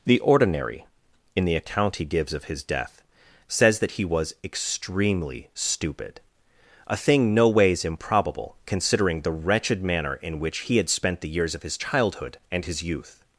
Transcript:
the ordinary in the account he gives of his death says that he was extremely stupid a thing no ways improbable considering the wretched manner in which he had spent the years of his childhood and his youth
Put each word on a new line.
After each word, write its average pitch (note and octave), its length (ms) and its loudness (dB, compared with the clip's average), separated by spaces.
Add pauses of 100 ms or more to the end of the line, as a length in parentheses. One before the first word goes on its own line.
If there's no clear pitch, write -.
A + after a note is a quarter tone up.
the B2 180 6
ordinary E2+ 640 2 (480)
in F#2+ 100 2
the E2+ 100 2
account G2+ 420 -2
he E2+ 80 -4
gives D2+ 280 -2
of D2 120 -8
his D2+ 180 -8
death - 380 -6 (460)
says A2 320 4
that - 200 -2
he G2+ 60 0
was D#2+ 280 -2 (100)
extremely F2+ 1080 -4
stupid - 680 -6 (680)
a - 100 -2
thing B2+ 380 4
no A#2 120 8
ways G2+ 380 4
improbable F2 800 -2
considering F#2 560 0
the E2 100 -2
wretched F#2 520 0
manner D#2+ 320 -2
in E2 240 -8
which D#2+ 220 -4
he A#2 160 0
had F#2 120 0
spent - 320 -2
the D#2+ 80 -6
years E2 240 0
of D#2+ 100 -10
his D#2+ 140 -8
childhood - 640 -2 (120)
and F2+ 140 -2
his D#2+ 180 -6
youth D#2+ 400 -8 (160)